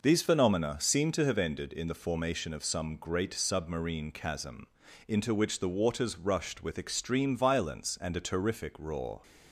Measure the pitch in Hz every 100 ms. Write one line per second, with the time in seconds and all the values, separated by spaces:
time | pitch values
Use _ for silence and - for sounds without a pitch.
0 | 135 165 - 160 120 92 76 71 - 139
1 | 156 156 143 104 85 71 71 - 82 78
2 | - 82 82 85 82 78 - 85 80 78
3 | 82 85 92 - - 95 82 85 85 80
4 | 76 - 85 71 71 60 - _ - -
5 | - 107 113 104 107 - 95 92 117 -
6 | 120 90 90 92 - - 82 85 - -
7 | - 127 139 123 131 135 85 58 - -
8 | 90 85 - 95 107 110 76 - 78 73
9 | 60 53 - - -